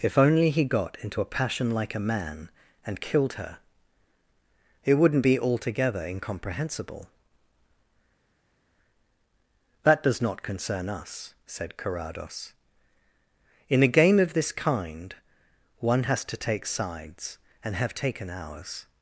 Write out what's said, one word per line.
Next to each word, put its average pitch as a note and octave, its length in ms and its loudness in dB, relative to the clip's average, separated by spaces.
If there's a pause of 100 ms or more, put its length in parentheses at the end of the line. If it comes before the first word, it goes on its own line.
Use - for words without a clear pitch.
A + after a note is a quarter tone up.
If - 160 2
only D#3+ 320 6
he D3+ 140 2
got A2 380 -2
into G#2+ 200 -4
a G2+ 60 0
passion B2 460 -2
like A2 220 -2
a A2 60 -4
man F2 500 -4 (380)
and G2+ 140 -6
killed C#3 340 0
her D#2+ 240 -10 (1300)
it C#3 100 6
wouldn't D3 300 4
be C3 160 6
altogether A#2+ 640 0
incomprehensible." F#2+ 1040 -6 (2750)
"That D#3 180 6
does C3 180 2
not G#2+ 220 -2
concern F#2+ 480 -4
us," - 420 -10 (140)
said - 320 -10
Carrados. E2 760 -8 (1160)
"In C3 120 6
a B2+ 140 4
game F#3 220 8
of F3+ 160 2
this - 180 -2
kind F2+ 640 -4 (640)
one A#2+ 260 2
has B2 220 -2
to - 120 -8
take G#2+ 300 -4
sides E2 720 -8 (240)
and G#2+ 140 -4
have A#2 180 -2
taken A#2 340 -4
ours. F2 580 -10 (160)